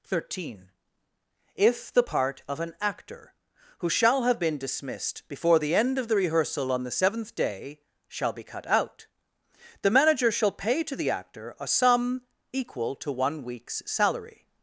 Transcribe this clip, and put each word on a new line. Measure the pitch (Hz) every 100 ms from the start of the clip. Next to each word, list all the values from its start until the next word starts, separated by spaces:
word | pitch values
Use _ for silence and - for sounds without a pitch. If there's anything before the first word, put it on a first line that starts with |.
Thirteen, | _ 175 - - 160 101 95 _ _ _ _ _ _ _ _
If | - 208 240 -
the | 247
part | 240 151 131 135 -
of | 143
an | 170 -
Actor | 208 185 - - - _ _ _ - _
who | 170
shall | - 226 269
have | 240 190
been | 165 147
dismissed | 131 - 135 107 - - _
before | 139 165 165
the | 151
end | 175 254 269
of | 226
the | 208
rehearsal | 180 160 147 - 131
on | 127
the | 127
seventh | - 185 220 214
day | - 131 98 131 151 _ _ _
shall | - 127
be | 113
cut | - 107
out, | - 208 139 - - _ _ _ _ _ - -
the | 202
Manager | 233 311 294 240
shall | - 208
pay | - 202 302
to | 320
the | 220 143
Actor | 98 - 107 113 -
a | 139
sum | - 247 247 247 254 _ _ _
equal | 262 247 131 117
to | 135 151
one | 127 131 156
week's | 123 120 - -
salary. | - - 202 123 90 - _ _